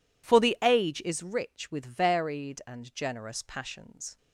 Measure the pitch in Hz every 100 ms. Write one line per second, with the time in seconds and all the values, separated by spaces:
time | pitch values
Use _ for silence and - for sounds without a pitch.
0 | _ _ - 233 233 - 240 240 180 -
1 | - 160 175 226 - - - 151 127 120
2 | 180 175 160 147 139 135 - 123 123 -
3 | 143 120 110 113 - 139 127 - - -
4 | - - _